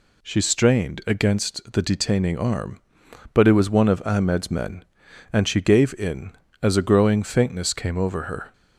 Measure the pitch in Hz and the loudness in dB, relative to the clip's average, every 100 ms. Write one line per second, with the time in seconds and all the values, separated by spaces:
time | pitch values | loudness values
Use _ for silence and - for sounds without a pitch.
0 | _ _ - 107 - - 117 127 76 - | _ _ -6 -4 -2 0 2 2 -2 -8
1 | - 104 104 101 - - - - 90 95 | -6 0 0 0 -4 -12 -6 -4 -2 -4
2 | - 101 90 76 120 104 50 65 _ _ | -2 0 0 -2 -4 -4 -8 -14 _ _
3 | _ - - - 110 107 98 107 110 92 | _ -20 -2 4 6 6 4 2 2 0
4 | 110 104 92 87 - 85 57 90 _ _ | 0 0 0 -2 -2 -6 -6 -12 _ _
5 | _ - - 110 98 101 90 107 135 - | _ -20 -4 -2 0 0 4 4 4 -2
6 | 98 69 95 _ _ _ 110 98 90 101 | -8 -8 -12 _ _ _ 0 0 4 4
7 | 107 104 101 123 123 90 87 - 92 87 | 4 2 0 0 0 -2 -6 -6 -6 -4
8 | 95 92 - 71 - _ _ | -4 -4 -8 -12 -12 _ _